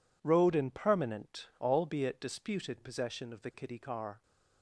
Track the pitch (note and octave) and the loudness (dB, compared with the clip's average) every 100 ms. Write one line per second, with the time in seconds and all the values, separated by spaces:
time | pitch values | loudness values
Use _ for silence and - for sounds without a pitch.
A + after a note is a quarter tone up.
0 | _ _ D3 E3+ F3 D#3+ C3+ - G#3 G3+ | _ _ 4 6 6 4 0 0 2 4
1 | B2 G#2+ - - - _ B2 C#3+ E3 D3+ | 2 -4 -8 -16 -16 _ 2 2 2 -2
2 | C3 - B2+ - - G3 - A#2+ - B2 | -2 -4 -10 -8 -6 -6 -6 -12 -10 -6
3 | A#2+ - A#2+ A2+ B2 - C3 A#2+ - A#2 | -6 -6 -10 -10 -12 -10 -12 -10 -8 -6
4 | G#2+ G#2 _ _ _ _ | -6 -10 _ _ _ _